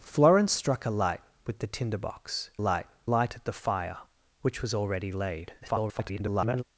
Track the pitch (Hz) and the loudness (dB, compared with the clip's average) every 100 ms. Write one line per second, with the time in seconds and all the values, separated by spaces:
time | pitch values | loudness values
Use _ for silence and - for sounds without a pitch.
0 | - - 147 190 202 - - 127 120 104 | -2 6 8 8 6 2 0 0 0 2
1 | 92 85 - _ - 104 107 - 117 104 | 0 0 -10 _ -8 -6 -6 -4 -4 -2
2 | - - - - - - 104 90 - _ | -6 -8 -10 -8 -8 -2 0 0 -4 _
3 | - 117 120 117 - - - 95 87 90 | 0 2 2 -2 -8 -4 -2 -2 -4 -8
4 | - _ _ _ 131 - 117 107 101 95 | -16 _ _ _ -4 -2 -4 -2 0 -2
5 | 98 95 98 80 82 - - 107 107 - | -2 -4 -4 -6 -10 -16 -4 -2 -2 -4
6 | 110 98 98 101 104 127 123 | -6 -4 -2 0 0 -2 -4